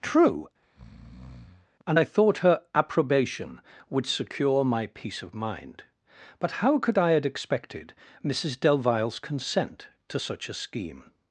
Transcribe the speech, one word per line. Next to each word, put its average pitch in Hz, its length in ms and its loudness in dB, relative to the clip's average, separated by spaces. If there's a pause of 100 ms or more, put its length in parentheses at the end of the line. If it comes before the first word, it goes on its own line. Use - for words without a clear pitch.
"True; 165 460 4 (1400)
and 165 140 4
I 160 80 6
thought 208 420 2
her 170 160 6 (140)
approbation 135 840 0 (300)
would 135 160 -2
secure 135 580 0
my 113 220 2
peace - 340 -12
of 90 140 -14
mind; 98 480 -8 (560)
but - 240 -4
how 277 160 4
could 220 200 0
I 175 120 2
had 151 160 4
expected - 680 -6 (300)
Missus 139 340 -4
Delvile's 120 640 2
consent - 680 -4 (200)
to - 120 -4
such - 280 -8
a 98 60 -10
scheme!" 82 580 -10 (200)